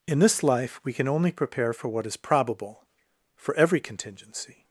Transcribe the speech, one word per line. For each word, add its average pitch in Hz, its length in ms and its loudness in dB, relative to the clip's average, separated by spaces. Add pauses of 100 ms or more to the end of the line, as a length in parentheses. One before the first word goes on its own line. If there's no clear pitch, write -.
In 147 120 0
this 214 240 4
life 127 400 0
we 127 100 -6
can 131 140 0
only 160 240 0
prepare 123 420 -2
for - 140 -8
what 113 180 -4
is 107 120 -8
probable, 117 680 -2 (500)
for - 200 -6
every 165 240 4
contingency. - 800 -12 (120)